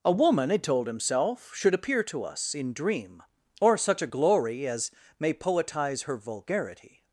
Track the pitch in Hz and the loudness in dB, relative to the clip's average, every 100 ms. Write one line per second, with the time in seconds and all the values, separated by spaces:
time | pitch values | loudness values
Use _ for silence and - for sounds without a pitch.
0 | 175 185 330 196 131 208 - 131 117 113 | 2 4 4 4 2 0 2 0 0 -4
1 | - 131 175 247 - - 196 180 - 262 | -2 0 0 -4 -12 0 2 2 0 -2
2 | - 143 90 147 - 147 131 120 175 180 | -2 -6 -6 -6 -8 -6 -6 -4 -4 -4
3 | 95 90 - _ _ - 220 220 - 190 | -8 -20 -20 _ _ 2 4 4 0 0
4 | 127 123 156 202 113 123 139 120 - _ | -2 0 4 4 2 -4 -4 -4 -6 _
5 | - _ 156 156 185 180 160 156 143 135 | -20 _ -2 -2 0 0 -2 -2 -4 -4
6 | - 123 110 107 - 196 104 87 - _ | -6 -6 -6 -10 -4 -4 -4 -10 -20 _
7 | _ | _